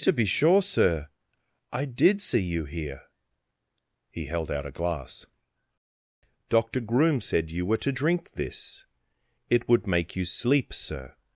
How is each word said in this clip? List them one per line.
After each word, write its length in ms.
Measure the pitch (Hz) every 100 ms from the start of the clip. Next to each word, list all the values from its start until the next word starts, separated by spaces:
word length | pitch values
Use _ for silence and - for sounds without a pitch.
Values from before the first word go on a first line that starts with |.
"To 100 | -
be 140 | 131
sure, 380 | 104 - 156 190
sir. 460 | 185 - 98 80 71 _ _ _ _ _ _
I 140 | 120
did 360 | 139 120 165 202
see 180 | - 117
you 260 | 90 82
here." 380 | 71 80 76 67 _ _ _ _ _ _ _ _ _ _ _
He 160 | 85
held 240 | 73 82 76
out 160 | 71
a 60 | 71
glass. 560 | 69 87 78 65 - - _ _ _ _ _ _ _ _ _ _ _ _
"Doctor 300 | 113 - 131
Groom 420 | 110 120 160 139
said 300 | - 85 82
you 160 | 85 90
were 100 | 110
to 140 | 143
drink 400 | 135 151 175 -
this. 540 | - 73 - - - _ _ _ _ _ _ _
It 200 | 120 -
would 160 | 117
make 300 | 98 87 85
you 100 | 92
sleep, 480 | 90 - 120 143 -
sir." 420 | - - 71 64 _ _